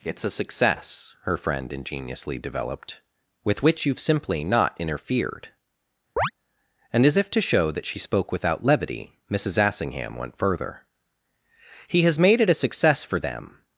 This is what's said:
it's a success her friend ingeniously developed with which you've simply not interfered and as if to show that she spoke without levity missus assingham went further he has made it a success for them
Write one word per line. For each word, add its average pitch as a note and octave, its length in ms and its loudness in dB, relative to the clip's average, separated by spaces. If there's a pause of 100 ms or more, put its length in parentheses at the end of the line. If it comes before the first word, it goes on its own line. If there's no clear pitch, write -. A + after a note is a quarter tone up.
it's - 200 -4
a G#2 80 -2
success - 920 -2
her F2+ 140 0
friend C2+ 340 -4
ingeniously C2+ 680 -6
developed B1+ 600 -8 (420)
with G#2 180 0
which D#3+ 240 2
you've C3+ 140 0
simply F#2+ 440 0
not G2 360 2
interfered E2 720 -4 (1400)
and B2 140 4
as D3 120 4
if G3 140 0
to A3 100 2
show E2+ 300 2
that D2+ 140 -6
she - 140 -6
spoke - 320 -2
without F2 340 -2
levity F#2 480 0 (140)
missus G2+ 300 0
assingham C2+ 580 -2
went B1 220 -10
further F#2 460 -4 (1040)
he E3+ 140 4
has E3 160 4
made G3+ 220 6
it G#3+ 100 4
a D#3+ 40 6
success - 500 2
for F2+ 160 -2
them A#1+ 440 -8 (140)